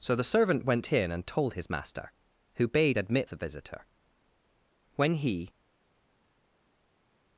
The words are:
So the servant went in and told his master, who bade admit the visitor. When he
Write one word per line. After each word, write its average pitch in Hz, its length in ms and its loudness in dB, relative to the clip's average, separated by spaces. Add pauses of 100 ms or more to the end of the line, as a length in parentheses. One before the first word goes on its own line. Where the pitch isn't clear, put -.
So 123 140 0
the 120 160 -2
servant 196 340 2
went 120 260 0
in 98 200 2
and 85 160 -4
told 139 260 0
his 87 160 -6
master, - 420 -8 (440)
who 120 120 2
bade 147 300 2
admit 110 340 0
the - 120 -10
visitor. 76 500 -10 (1080)
When 151 180 2
he 113 400 -2 (1800)